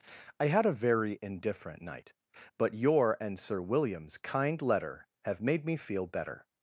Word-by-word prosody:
I 145 - +4
had 215 +9 +5
a 210 - +6
very 110 - +1
indifferent 100 -4 -6
night, - - -13 0.4
but - - +1
your 125 -1 +5
and 100 -4 -5
Sir 95 0 -3
William's 95 - -1
kind 145 +4 -1
letter 130 -4 0 0.2
have - - -3
made 155 +2 +1
me 165 0 0
feel 100 -11 -4
better. - - -7
115 Hz, 165 wpm, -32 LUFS, 100-150 Hz, 0.4 s, a